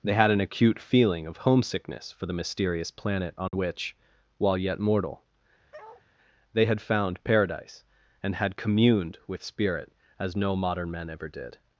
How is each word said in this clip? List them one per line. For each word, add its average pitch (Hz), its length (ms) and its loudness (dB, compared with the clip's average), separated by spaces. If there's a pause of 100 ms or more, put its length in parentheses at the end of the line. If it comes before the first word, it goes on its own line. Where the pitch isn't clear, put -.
They 101 100 0
had 107 180 6
an 101 100 4
acute 110 380 4
feeling 95 480 2
of 82 100 -12
homesickness - 800 0
for - 80 -6
the 87 80 -6
mysterious 87 580 -4
planet 95 460 -4
on 92 200 -4
which, 90 400 -4 (420)
while 95 200 2
yet 92 220 -4
mortal, 104 440 0 (1300)
they 110 140 4
had 110 140 0
found 101 440 -2
paradise, 101 600 -2 (380)
and 95 120 -4
had 98 220 -4
communed 104 680 2
with 92 160 -8
spirit 90 480 -4 (280)
as 95 180 -6
no 98 180 0
modern 87 360 -4
men 85 180 -8
ever 80 200 -12
did. 65 280 -14 (220)